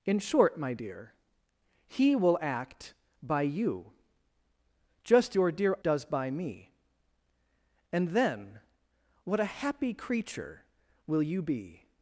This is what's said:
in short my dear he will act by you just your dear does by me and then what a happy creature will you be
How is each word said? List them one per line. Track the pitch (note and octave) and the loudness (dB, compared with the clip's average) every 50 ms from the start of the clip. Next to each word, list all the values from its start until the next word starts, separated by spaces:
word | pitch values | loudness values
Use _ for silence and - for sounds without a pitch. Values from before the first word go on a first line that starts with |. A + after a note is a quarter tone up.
| _ | _
in | - G3 G#3 | 0 0 0
short | - - - D4 G#3 E3 - | 0 2 6 6 6 6 6
my | F3+ D3 B2+ B2 | 0 -4 -4 -4
dear | A2+ A2+ G2 F2+ F#2 A2 - _ _ _ _ _ _ _ _ _ _ _ _ _ _ _ | -6 -8 -10 -10 -12 -14 -18 _ _ _ _ _ _ _ _ _ _ _ _ _ _ _
he | _ - - C4 C#4+ C#4+ | _ 0 2 4 4 4
will | B3+ F#3 F3 E3+ - | 6 4 4 4 4
act | D#3 D3 C3 A#2 C3 - - _ - - - _ _ _ _ _ | 0 -4 -4 -4 -6 -10 -14 _ -20 -20 -20 _ _ _ _ _
by | - B2 D#3 C#3+ | -6 -2 0 0
you | D3 C#3+ C#3+ F3+ A#3+ F#3+ G#2+ F2+ F2 G#2 _ _ _ _ _ _ _ _ _ _ _ _ _ _ _ _ _ _ _ _ _ _ _ | 0 0 -2 0 -2 -2 -2 -4 -10 -16 _ _ _ _ _ _ _ _ _ _ _ _ _ _ _ _ _ _ _ _ _ _ _
just | - A3+ B3 A#3 - - | 6 6 6 6 4 0
your | G3 F#3 F3 | 2 2 2
dear | D#3 E3 G3+ G3 F#3+ - | 0 0 0 0 0 0
does | - E3+ D3+ C#3+ - | 0 0 0 0 -2
by | - D3 C#3 C3 C3 | -4 -4 -4 -4 -4
me | C3 D#3+ F#3 C#3+ F#2+ F2+ F#2 _ _ _ _ _ _ _ _ _ _ _ _ _ _ _ _ _ _ _ _ _ _ _ _ _ | -6 -6 -6 -8 -10 -12 -18 _ _ _ _ _ _ _ _ _ _ _ _ _ _ _ _ _ _ _ _ _ _ _ _ _
and | - F3 F3+ E3+ | -2 -2 -2 0
then | E3 A3+ C4 F#3+ B2 G#2 G2+ G2 G#2 A2 _ _ _ _ _ _ _ _ _ _ _ _ _ | 0 0 0 0 -2 -6 -12 -16 -20 -20 _ _ _ _ _ _ _ _ _ _ _ _ _
what | F3+ G3 G#3 | -4 -2 0
a | G#3 | -2
happy | G3 - - - C#4+ C#4+ - C#4 B3 G#3 | -2 -4 -4 -4 -4 -2 -2 -4 -4 -4
creature | - - - B3 A3+ - - - - D#2+ C#2+ - - _ _ _ _ _ _ _ _ _ | -6 -6 -4 -4 -4 -4 -6 -10 -10 -10 -10 -14 -18 _ _ _ _ _ _ _ _ _
will | - D#3 D#3 | -2 0 0
you | D3+ D3+ F3+ F#3+ | 0 0 -2 -4
be | D#3+ D#3 C#3+ A2+ G2 F2 E2 - _ _ _ _ | -2 -2 -4 -4 -6 -12 -18 -20 _ _ _ _